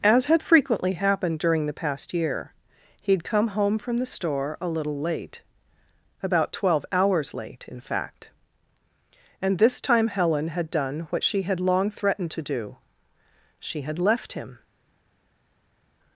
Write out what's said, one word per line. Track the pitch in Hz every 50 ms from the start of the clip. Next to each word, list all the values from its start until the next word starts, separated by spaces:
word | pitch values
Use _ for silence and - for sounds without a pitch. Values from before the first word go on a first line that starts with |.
| -
As | 208 226 254 247
had | - 320 320
frequently | - - 339 302 - - 233 - - 185 190
happened | 156 196 196 202 190 - 170 165
during | 156 - 170 165 160 151
the | 147 147
past | - - 151 139 139 - - -
year, | 170 165 151 123 87 - - _ _ _ _ _ _ _ _ _ - _
he'd | - 196 175 -
come | - - 208 214 214
home | 185 208 202 202 214
from | 214 - 247 233
the | 233 254
store | - - - - 165 143 139 139 147 156 -
a | 185
little | 175 160 160 147 151 147 143
late... | 147 170 170 123 90 78 - - _ _ _ _ _ _ _ _ _ _ _ _ _ _ _ _ -
about | 180 185 170 151 -
twelve | - - - 185 165 147 139 -
hours | - 180 190 202 190 165 139 - -
late, | 123 110 - 123 - -
in | - 127 123
fact. | - - 123 98 71 - _ _ - - _ _ _ _ _ _ _ _ _ _ _ _ _ _ _ _ _ _ _ _ _ _ 190
And | 190 196 160
this | 214 254 - -
time | - - 240 226 220
Helen | 226 - 202 180 170 156 147 151 165
had | 151 175 165 160
done | - 156 139 131 143 156 165 -
what | - 165 -
she | - - 196 180
had | 185 190 170
long | 180 185 180 185 196 208
threatened | 202 - - 202 - - 185 165
to | - -
do. | 143 - 143 123 107 113 127 - _ _ _ _ _ _ _ _ _ _ _ _ _ _ _ _
She | - - - 151
had | 131 151 151 165
left | 175 202 226 233 - - -
him. | - 117 - 123 - _ _ _ _ _ _ _ _ _ _ _ _ _ _ _ _ _ _ _ _ _ _ _ _ _ _ _ _ _ _ _